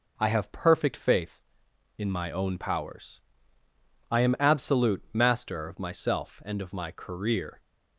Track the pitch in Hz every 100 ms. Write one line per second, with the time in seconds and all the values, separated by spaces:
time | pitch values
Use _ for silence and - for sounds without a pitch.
0 | _ _ 110 110 - - 165 160 143 -
1 | - 104 85 - _ _ _ _ _ -
2 | 104 92 87 90 98 92 101 85 76 -
3 | - - _ _ _ _ _ _ _ _
4 | _ 120 123 123 143 151 - 131 120 95
5 | - 113 123 120 - 82 78 98 90 90
6 | - 92 - - - 104 92 95 82 -
7 | - 90 107 107 78 - _ _ _